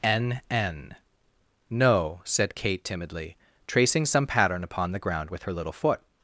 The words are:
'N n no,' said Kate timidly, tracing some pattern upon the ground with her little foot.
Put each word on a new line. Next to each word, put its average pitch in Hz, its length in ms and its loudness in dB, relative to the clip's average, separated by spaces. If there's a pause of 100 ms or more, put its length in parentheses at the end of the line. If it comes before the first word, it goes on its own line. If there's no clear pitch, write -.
'N 117 460 0
n 90 460 -4 (720)
no,' 101 560 4
said - 300 0
Kate 95 280 -2
timidly, 82 540 -8 (300)
tracing 127 380 4
some 139 220 2
pattern 90 360 2
upon 90 280 -4
the 98 80 -6
ground 85 320 -4
with 90 140 -8
her 95 100 -4
little 80 180 -4
foot. - 280 0 (240)